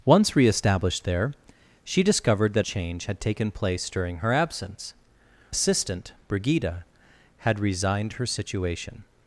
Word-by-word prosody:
Once 180 +10 +7
re 135 -5 +8
established 95 -5 +2
there, 90 +10 -1 0.5
she 190 - +2
discovered 110 - +3
that 105 -1 +2
change 85 -2 -5
had 100 -2 -6
taken 110 0 -2
place 90 0 -3
during 90 -1 -4
her 115 +7 0
absence. 130 -10 -2 0.6
Assistant, 100 - 0
Brigida, 100 - -1 0.5
had 110 -2 0
resigned 100 +1 -1
her 125 +3 -4
situation. 95 -6 -4
100 Hz, 130 wpm, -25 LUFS, 90-115 Hz, 0.6 s, re